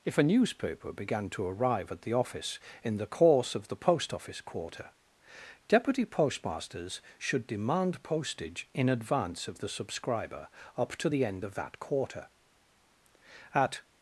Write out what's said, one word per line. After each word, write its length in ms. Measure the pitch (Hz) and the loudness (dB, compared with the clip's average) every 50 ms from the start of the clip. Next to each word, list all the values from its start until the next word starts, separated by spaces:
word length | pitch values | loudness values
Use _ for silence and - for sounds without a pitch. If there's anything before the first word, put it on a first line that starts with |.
| _ | _
If 140 | 165 - | 0 4
a 60 | - 147 | 4 6
newspaper 680 | 151 196 254 240 - - - - 87 76 - - 80 | 6 6 6 4 4 0 -4 -4 -4 -4 -4 -8 -10
began 380 | 82 87 101 101 120 107 104 95 | -8 -8 -4 -2 -2 -2 -2 -4
to 140 | - - 98 | -4 -4 -4
arrive 460 | 90 95 98 127 127 120 101 85 - | -4 0 0 2 2 2 0 -2 -6
at 100 | - 85 | -10 -8
the 120 | - 110 113 | -4 0 0
office 460 | 123 120 - - 85 - - - - - - - - - | 0 0 0 -4 -8 -8 -8 -8 -10 -12 -18 -20 -6 -4
in 140 | 117 107 | -2 -2
the 100 | 101 107 | -2 -4
course 460 | - - - 170 170 147 127 120 - - | -6 4 6 8 8 8 8 4 0 -4
of 140 | 107 104 | -6 -4
the 80 | - - | -6 -10
post 380 | - - - 175 143 - - - | 0 2 2 4 4 0 -4 -6
office 280 | 85 - - 92 - | -8 -8 -10 -14 -12
quarter, 500 | - - - 98 82 82 - - - - _ _ _ _ _ _ _ - - - - - - _ _ | -12 -8 -8 -8 -8 -8 -10 -14 -16 -16 _ _ _ _ _ _ _ -20 -20 -18 -18 -18 -20 _ _
deputy 380 | - 202 233 - - 254 - 226 | 6 6 6 6 4 0 0 -2
postmasters 960 | - - - 160 135 - - - 101 82 82 - - - 87 87 92 - - - - - _ | 0 4 4 4 4 2 -2 -4 -6 -4 -4 -8 -10 -10 -10 -8 -8 -10 -12 -14 -18 -14 _
should 260 | - - - 131 110 | -4 0 0 0 -2
demand 560 | - 113 101 104 117 151 185 185 185 170 - | -2 -4 -2 0 2 2 2 2 0 0 -4
postage 680 | - - 160 160 143 - - - 82 80 85 - - _ _ | -4 -2 -2 -2 0 -4 -6 -6 -8 -8 -8 -10 -12 _ _
in 160 | 143 127 127 | 2 4 4
advance 580 | 131 117 110 - 147 139 101 87 87 - - | 2 2 0 0 0 0 0 -4 -6 -8 -10
of 120 | - 95 - | -10 -8 -8
the 100 | - 101 | -8 -8
subscriber 800 | - - 104 - - - - 143 117 107 90 - - 71 73 - - - - - - | -6 -8 -8 -8 -8 -6 -4 -2 -2 -2 -4 -8 -10 -14 -14 -16 -18 -20 -20 -12 -4
up 200 | - 123 - - | -4 -4 -4 -2
to 120 | - - | -2 0
the 180 | 165 147 135 127 | 0 2 2 2
end 180 | 107 95 92 95 | 0 0 -4 -6
of 100 | 101 - | -6 -6
that 240 | - 76 - - _ | -6 -8 -8 -10 _
quarter. 480 | - - 147 139 123 - - - - - _ _ _ _ _ _ _ _ _ _ _ _ _ _ _ _ _ _ _ - - - - - - | -6 -2 -2 -2 -2 -2 -6 -14 -14 -16 _ _ _ _ _ _ _ _ _ _ _ _ _ _ _ _ _ _ _ -20 -20 -20 -20 0 2
At 280 | 147 131 - - - _ _ _ _ | 2 2 2 0 -8 _ _ _ _